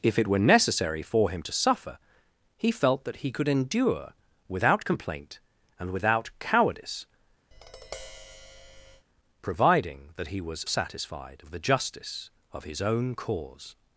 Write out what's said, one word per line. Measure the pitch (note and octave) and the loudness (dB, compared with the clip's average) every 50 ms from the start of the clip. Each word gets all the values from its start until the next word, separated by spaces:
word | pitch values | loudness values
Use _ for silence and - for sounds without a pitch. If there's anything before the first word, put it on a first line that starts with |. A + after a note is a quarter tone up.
| - | 2
If | A#2 - | 4 4
it | - A2 | 4 2
were | G2+ G2 G2 | 4 4 4
necessary | G2+ C3+ G#3 A#3+ - - - - F#2 D#2+ D#2+ D#2+ - | 8 8 8 6 6 2 0 -2 -2 -2 -4 -6 -6
for | - - A2+ G#2+ E2+ | 0 2 2 2 2
him | F2+ F2 - | 0 -6 -8
to | - | -6
suffer, | - - - B3+ B3+ - - - - _ _ _ _ _ _ _ _ _ _ _ _ | -4 0 2 2 0 0 -4 -16 -16 _ _ _ _ _ _ _ _ _ _ _ _
he | _ - A3+ | _ 0 0
felt | A3+ - - C3 C3+ C#3+ _ | 0 2 2 2 2 0 _
that | B2+ - | -12 -12
he | - - C#3 | -6 -8 -6
could | - - D3 | -4 -2 0
endure | D3 C#3+ C3+ C3 C3 - A#3 C4 G#3 G#2 D2 C2+ - - _ _ _ _ _ _ | 2 2 0 0 0 0 0 2 0 0 -2 -6 -14 -18 _ _ _ _ _ _
without | - F2+ F#2 A#2 B2+ F3+ G#3+ - | -8 -4 2 4 4 4 4 0
complaint | - - G#2 - - D#2+ C#2+ C#2+ _ - - _ _ _ _ _ _ _ _ | -4 -4 -2 -2 -8 -8 -8 -10 _ -20 -20 _ _ _ _ _ _ _ _
and | F2+ F2+ | -8 -6
without | F#2 F#2+ F#2 G#2+ A2+ A2+ A2+ - - _ | -4 0 2 2 2 2 0 -6 -16 _
cowardice, | - - - A#3 A3 C3 E2+ - - - - - - _ _ _ _ _ _ _ _ _ - - - - - - - - - - - - - - - - - - - - - - - - - - - - - - _ _ _ _ _ _ _ _ | -2 2 4 4 4 4 0 -6 -12 -12 -12 -12 -14 _ _ _ _ _ _ _ _ _ -20 -20 -20 -20 -20 -20 -14 -14 -12 -12 -12 -16 -18 -18 -20 -20 -20 -20 -20 -20 -20 -20 -20 -20 -20 -20 -20 -20 -20 -20 _ _ _ _ _ _ _ _
providing | - G#2 F2 D#2 B2 D#3+ F3+ D#3 F#2 E2+ C#2 C#2 C#2+ D2 - | -8 -8 2 4 6 6 6 4 2 -2 -12 -12 -18 -16 -10
that | - F2+ D#2+ | -10 -8 -6
he | F#2+ G2 | -6 -6
was | E2+ E2 D#2+ D#2+ - | -6 -6 -6 -6 -6
satisfied | - - - F2+ - - - - - E2 C#2+ C2+ C2 C2 - | -2 -2 -2 -2 -4 -8 -12 -10 -10 -10 -12 -12 -14 -16 -18
of | C#2 D2+ | -16 -12
the | E2 E2+ | -12 -6
justice | - - C3+ B2+ - - - - - - - - - - _ _ _ _ - | 2 4 4 4 2 -6 -8 -10 -12 -12 -12 -12 -14 -16 _ _ _ _ -14
of | - - | -12 -12
his | D#2 D2+ D2+ | -10 -6 -2
own | G2 G#2+ A2+ A#2 B2 B2+ A#2+ | 0 0 0 0 -2 -4 -6
cause. | - - - - E2+ D2 C2 B1+ - - - - _ _ _ _ | -6 -6 -4 -4 -4 -6 -10 -16 -18 -20 -20 -20 _ _ _ _